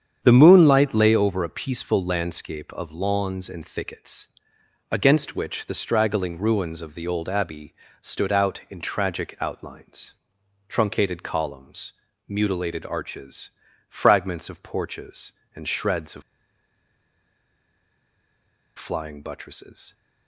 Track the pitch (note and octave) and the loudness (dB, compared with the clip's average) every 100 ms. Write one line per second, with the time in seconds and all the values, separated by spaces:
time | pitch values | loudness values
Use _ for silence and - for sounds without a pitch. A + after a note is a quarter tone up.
0 | _ _ B2 B2 D#3 F#3+ D#3 C3+ - A2 | _ _ 6 10 12 12 10 6 4 4
1 | A2 A2 G2+ F2+ E2+ - - B2 - G#2 | 4 4 2 0 -6 -6 -6 -6 0 0
2 | F2+ F2 E2+ - - D#2 D2 - E2 E2 | 2 -2 -2 -6 -10 -10 -10 -10 -10 -6
3 | G2 G2+ F#2+ F#2+ F#2 F2 D#2+ - - - | -2 -2 -2 -6 -8 -12 -10 -10 -10 -12
4 | - - - _ _ _ _ _ _ G#2+ | -12 -12 -12 _ _ _ _ _ _ 0
5 | C3+ D3 - F#2 D#2+ - - F#2+ - A2+ | 2 2 0 -4 -6 -8 -6 -6 0 0
6 | A2 G#2 F#2 E2+ G#2+ A2 E2+ D#2+ D#2+ D#2+ | 2 0 -4 -2 0 0 -2 -6 -10 -8
7 | E2+ F2 E2 G2+ E2 D#2 D2+ _ - _ | -4 -4 -2 -4 -4 -8 -16 _ -20 _
8 | - - F#2+ G2+ G2 - - F#2+ - - | -8 -4 0 2 0 -2 -14 -12 -8 -2
9 | G2 F2 E2 - D#2 D2 D2 - - - | -2 -2 -10 -6 -6 -6 -16 -16 -16 -16
10 | - _ _ _ _ _ _ - G#2 - | -16 _ _ _ _ _ _ 0 0 0
11 | G2 F2 - D#2+ D#2 C2+ C2 - - _ | -2 -2 -4 -4 -4 -8 -12 -10 -10 _
12 | _ _ - G2+ G#2 F2+ F2 E2 - E2 | _ _ -8 -2 0 0 -4 -6 -6 -6
13 | D2+ D#2 C2+ - - _ _ _ _ - | -6 -14 -10 -10 -10 _ _ _ _ 2
14 | A#2 G2+ F#2 F2 - F2+ - G2 E2+ - | 6 6 2 -6 -8 -14 -10 -6 -6 -10
15 | C#2 - - _ _ - D#2 - G#2 F2 | -12 -12 -12 _ _ -12 -8 -4 -2 -2
16 | D#2 D2 - _ _ _ _ _ _ _ | -6 -16 -18 _ _ _ _ _ _ _
17 | _ _ _ _ _ _ _ _ _ _ | _ _ _ _ _ _ _ _ _ _
18 | _ _ _ _ _ _ _ - - E2+ | _ _ _ _ _ _ _ -20 -8 -6
19 | D#2 D2 D2+ C#2+ - - - - - _ | -6 -10 -12 -12 -10 -12 -12 -12 -12 _
20 | _ _ | _ _